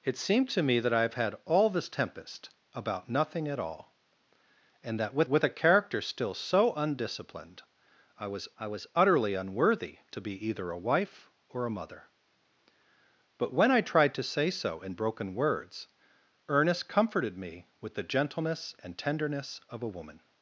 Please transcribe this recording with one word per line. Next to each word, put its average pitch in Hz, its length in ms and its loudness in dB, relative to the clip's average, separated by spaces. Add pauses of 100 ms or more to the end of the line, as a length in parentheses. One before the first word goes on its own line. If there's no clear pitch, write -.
It - 140 -2
seemed 254 320 2
to 175 140 0
me 127 160 4
that 117 140 2
I 113 100 4
have 117 100 0
had 113 220 -2 (100)
all 196 240 4
this 185 180 -2
tempest - 640 -6 (240)
about 110 360 -6
nothing 151 380 -2
at 143 120 -6
all, 82 340 -8 (880)
and 113 160 -4
that 107 140 -4
with 135 160 2
with 147 160 4
a 139 60 2
character 170 520 4
still 104 320 -4
so 202 400 2
undisciplined, 113 880 -6 (540)
I 104 100 -8
was 101 200 -6 (100)
I 110 100 -8
was 104 280 -6
utterly 165 380 6
unworthy 95 680 0 (120)
to 113 100 -8
be 101 120 -6 (140)
either 92 240 -4
a 87 80 -6
wife 139 520 -2 (180)
or 123 160 -4
a 117 60 -2
mother. 87 380 -10 (1300)
But 120 160 -2
when 208 160 6
I 247 100 4
tried 151 340 4
to 135 80 -4
say 151 280 0
so 85 320 -6
in 95 100 -8
broken 104 420 -4
words, 110 540 -4 (600)
Ernest 156 380 2
comforted 180 500 2
me 90 300 -10 (140)
with 110 140 -8
the 101 80 -2
gentleness 147 800 -2
and 90 160 -12
tenderness 147 640 -4 (100)
of 120 120 -8
a 117 60 -4
woman. 80 340 -12 (180)